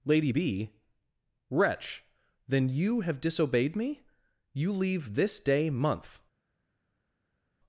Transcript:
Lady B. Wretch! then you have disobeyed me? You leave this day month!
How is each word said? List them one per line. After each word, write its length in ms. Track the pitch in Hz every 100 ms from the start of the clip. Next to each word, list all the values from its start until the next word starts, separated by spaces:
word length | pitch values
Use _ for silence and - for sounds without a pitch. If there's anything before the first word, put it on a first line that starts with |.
Lady 280 | 139 156 151
B. 520 | 120 175 95 107 _ _ _ _ _ _ _ _
Wretch! 540 | 151 190 90 - - _ _ _ _ -
then 200 | 135 131
you 320 | 131 196 240
have 180 | 175 139
disobeyed 560 | 160 160 147 120 139 190
me? 280 | 254 294 _ _ _ _ _
You 180 | 131 170
leave 440 | 196 190 185 131 107
this 220 | 208 -
day 280 | - 139 160
month! 520 | 127 147 95 - - _ _ _ _ _ _ _ _ _ _ _ _ _ _